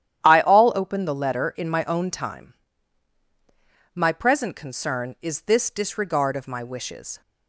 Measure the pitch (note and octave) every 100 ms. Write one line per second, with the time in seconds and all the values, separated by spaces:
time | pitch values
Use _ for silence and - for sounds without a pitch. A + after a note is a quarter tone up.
0 | _ _ D#3+ D#3+ - G3+ A#3 G3 F#3+ G3
1 | F3+ C#3 C#3 B2 D3 - E3 D#3+ - E3+
2 | F#3 - A#2+ C2+ - _ _ _ _ _
3 | _ _ _ _ _ _ _ _ _ -
4 | E3 D#3+ A#3+ C#4+ G#3+ - C#3+ - D#3+ B2+
5 | B2 - E3 D3 - A#3 - - G#3 -
6 | F#3+ D3+ C#3 C3+ B2+ B2 A#2+ B2+ - A#1
7 | - - _ _